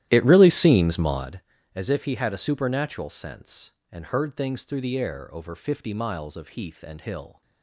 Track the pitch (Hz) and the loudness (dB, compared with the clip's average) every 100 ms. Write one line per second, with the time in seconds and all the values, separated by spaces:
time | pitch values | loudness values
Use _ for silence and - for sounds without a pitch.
0 | _ 120 123 185 185 - 170 110 85 82 | _ 4 8 8 10 8 6 6 4 0
1 | 80 67 65 92 _ _ _ 95 95 139 | -2 -2 -8 -14 _ _ _ -10 -4 -4
2 | - 113 120 98 - 143 131 131 147 - | -4 -4 -4 -4 -4 -2 -2 -4 -6 -8
3 | 73 - 80 - - - - _ _ 87 | -10 -10 -10 -14 -14 -14 -14 _ _ -16
4 | 80 127 151 - 135 131 - 139 127 131 | -6 -4 -4 -6 -6 -6 -6 -6 -4 -4
5 | 107 69 65 82 80 82 - 143 110 104 | -6 -8 -12 -14 -12 -10 -8 -6 -6 -6
6 | 117 87 76 85 78 - 92 - - 78 | -6 -6 -10 -14 -14 -12 -12 -12 -16 -14
7 | 113 87 73 _ _ _ | -10 -12 -12 _ _ _